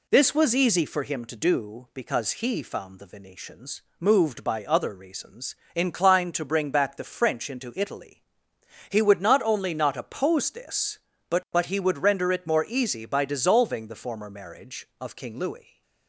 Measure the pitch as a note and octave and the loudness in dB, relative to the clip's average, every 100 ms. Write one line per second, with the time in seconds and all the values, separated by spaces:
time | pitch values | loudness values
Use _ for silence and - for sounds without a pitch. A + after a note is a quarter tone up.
0 | _ B3 C#4+ D4+ D4+ B3 C4 F3 D3+ D3+ | _ 4 4 2 2 4 2 2 0 -2
1 | C3 C3+ A#2 A2+ E3 D#3 G#2 A2+ B2+ - | -4 -6 -6 -2 2 2 0 -12 -12 -14
2 | - C3 A2 - A#3+ G3+ A#2+ A2+ F#2+ F#2+ | -2 -2 -2 -4 -2 -4 -4 -8 -8 -16
3 | G2 G2+ G2 D#2+ - E2 B2+ - _ _ | -16 -16 -16 -16 -16 -14 -14 -14 _ _
4 | F#3 G#3+ D#3 A#2 A#2 A2+ G#2+ E3 C#3 F#2+ | 2 4 4 0 -4 -4 2 0 0 -8
5 | F#2 F#2+ - G#2+ - - _ E3+ F3+ - | -14 -14 -16 -14 -14 -14 _ -4 -2 4
6 | F#3+ F#3 F3+ E3 C#3+ D#3 D3 C#3+ C3+ - | 6 6 2 -6 0 0 2 0 0 -4
7 | C3 - A#3 A#2+ - C3 B2 C#3 G3+ G#2 | -14 0 0 0 -8 -10 -8 -6 -6 -6
8 | - - _ _ _ _ _ - - G#3 | -14 -20 _ _ _ _ _ -20 0 4
9 | G#3 F3 G#3 C4+ A#3 G#3+ F#3+ D#3 D3 C3 | 6 6 6 4 4 0 0 2 0 0
10 | - - D4+ D#4+ - - - - - - | -10 0 2 2 0 -8 -8 -6 -6 -8
11 | _ _ _ F3 - E3+ E3+ G3 F#3 D3 | _ _ _ -4 0 -2 0 0 0 2
12 | F#3 G3 F3+ F3+ E3 D#3 D3+ B3 A#3+ A2+ | 2 2 0 -2 2 0 2 -2 -2 -4
13 | A2 C#3 C#3 C#3 F3 A3+ A#3+ A#2 A2 A2 | -2 -2 -2 0 4 4 2 -2 -8 -10
14 | B2+ A2 G#2 G2+ F2+ F2 A#2 - - _ | -8 -8 -10 -12 -14 -14 -14 -14 -16 _
15 | B2+ - B2 A2 F3 A#2 - _ _ _ | -12 -10 -12 -6 -6 -6 -16 _ _ _